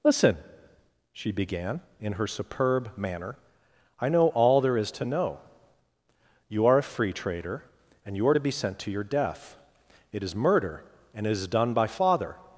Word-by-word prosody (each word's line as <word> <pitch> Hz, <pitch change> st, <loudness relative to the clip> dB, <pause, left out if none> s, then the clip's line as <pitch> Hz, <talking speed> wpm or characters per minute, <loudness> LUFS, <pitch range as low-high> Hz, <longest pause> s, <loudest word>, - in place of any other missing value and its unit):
"Listen," 290 Hz, -, +6 dB, 0.8 s
she 110 Hz, -, -5 dB
began, 95 Hz, -, -4 dB, 0.2 s
in 105 Hz, -2 st, -5 dB
her 105 Hz, 0 st, -2 dB
superb 130 Hz, +2 st, -2 dB
manner. 95 Hz, -2 st, -6 dB, 0.6 s
"I 125 Hz, -, 0 dB
know 165 Hz, +1 st, +6 dB
all 125 Hz, +2 st, +6 dB
there 130 Hz, -2 st, +2 dB
is 105 Hz, -2 st, -1 dB
to -, -, -5 dB
know. -, -, -2 dB, 1.1 s
You 110 Hz, +1 st, +1 dB
are 125 Hz, +2 st, +8 dB
a 140 Hz, -, +3 dB
Free 110 Hz, -7 st, -2 dB
Trader, 85 Hz, -1 st, -6 dB, 0.4 s
and 100 Hz, 0 st, -8 dB
you 110 Hz, -, +1 dB
are 150 Hz, -, +6 dB
to 150 Hz, -, +3 dB
be 140 Hz, -1 st, -1 dB
sent 100 Hz, -8 st, -4 dB
to 105 Hz, -, -6 dB
your 100 Hz, +1 st, -4 dB
death. 140 Hz, +7 st, -3 dB, 0.5 s
It 105 Hz, -1 st, -6 dB
is 95 Hz, -, -5 dB
murder, -, -, +2 dB, 0.3 s
and 105 Hz, 0 st, -5 dB
it -, -, 0 dB
is 95 Hz, -3 st, -1 dB
done 115 Hz, +4 st, +1 dB
by 115 Hz, -2 st, +4 dB
father." 180 Hz, -, +1 dB
110 Hz, 175 wpm, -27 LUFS, 100-135 Hz, 1.1 s, are